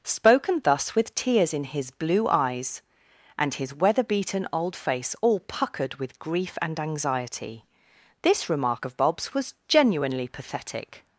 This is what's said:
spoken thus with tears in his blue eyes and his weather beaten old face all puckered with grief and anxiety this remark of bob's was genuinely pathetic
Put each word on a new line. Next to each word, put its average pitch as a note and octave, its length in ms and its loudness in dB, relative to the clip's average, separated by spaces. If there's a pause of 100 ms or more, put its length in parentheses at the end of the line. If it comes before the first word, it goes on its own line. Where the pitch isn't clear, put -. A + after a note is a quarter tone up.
spoken C#4 600 4
thus - 320 2
with A3+ 180 2
tears G#3+ 400 2
in C#3+ 100 -2
his C3+ 280 -4
blue F3+ 360 0
eyes C3 540 0 (560)
and C#3+ 160 0
his C3+ 200 -6
weather G3 300 2
beaten G3+ 480 -2
old E3+ 240 -4
face B2+ 460 -4
all A3 200 4
puckered - 540 -4
with C3+ 240 -10
grief F3+ 420 -4
and E3 180 -4
anxiety C3 880 -4 (560)
this - 280 2
remark C3+ 380 -2
of B2+ 140 -10
bob's D#3 360 0
was C4+ 200 -4 (160)
genuinely C#3+ 580 2
pathetic - 760 -10 (140)